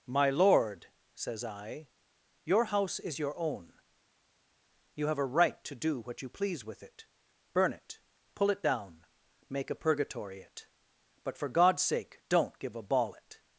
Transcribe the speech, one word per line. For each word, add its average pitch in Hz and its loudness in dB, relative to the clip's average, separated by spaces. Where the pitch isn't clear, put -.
'My 139 4
Lord,' 139 4
says 117 -6
I, 113 -10
'your 208 2
house 202 0
is 151 -6
your 147 -2
own; 123 -4
you 147 -2
have 147 -2
a 139 2
right 135 2
to 143 -10
do 135 -2
what 120 -10
you 127 -8
please 190 -6
with 104 -12
it; - -20
burn 180 2
it; - -16
pull 202 2
it 202 -2
down; 104 -2
make 135 -4
a 135 -2
purgatory 120 -2
it; - -20
but, - -6
for 143 -4
God's 170 4
sake, - -4
don't 160 2
give 117 -8
a 110 -8
ball 117 0
it!' - -20